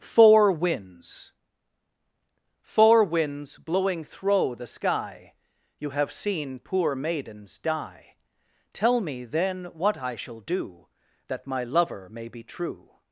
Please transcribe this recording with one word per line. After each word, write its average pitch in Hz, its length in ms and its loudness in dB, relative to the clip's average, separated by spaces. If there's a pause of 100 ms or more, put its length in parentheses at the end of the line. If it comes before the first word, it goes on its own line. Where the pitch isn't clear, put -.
Four 214 500 8
Winds 120 800 -4 (1300)
"Four 220 400 6
winds 147 560 -2
blowing 175 480 -2
thro' 185 500 0
the 120 140 -8
sky, 127 680 -4 (460)
You 143 100 -4
have 143 220 -2
seen 151 480 -2
poor 175 340 0
maidens 127 640 -6
die, 139 580 -6 (560)
Tell 240 280 0
me 135 240 -6
then 180 420 -4
what 175 320 -2
I 127 160 -6
shall 113 260 -10
do 107 480 -6 (380)
That 131 220 -8
my 131 160 -2
lover 120 440 -2
may 117 200 -10
be 117 160 -12
true." 127 560 -10 (120)